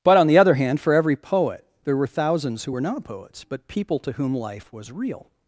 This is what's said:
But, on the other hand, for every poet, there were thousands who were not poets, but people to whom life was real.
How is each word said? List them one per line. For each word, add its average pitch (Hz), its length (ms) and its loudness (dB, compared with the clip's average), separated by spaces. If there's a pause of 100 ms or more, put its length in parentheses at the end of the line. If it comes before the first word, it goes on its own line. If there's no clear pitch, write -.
But, 185 140 8
on 170 100 6
the 151 100 6
other 190 180 6
hand, 131 240 -2
for 156 140 0
every 156 220 2
poet, 135 500 -4 (180)
there 139 140 -2
were 139 100 -2
thousands 151 560 -4
who 139 80 -8
were 127 120 -6
not 202 220 -6
poets, - 420 -16
but - 220 -12
people 196 320 -4
to 131 140 -8
whom 135 220 -4
life 107 360 -10
was 107 200 -16
real. 185 380 -10 (180)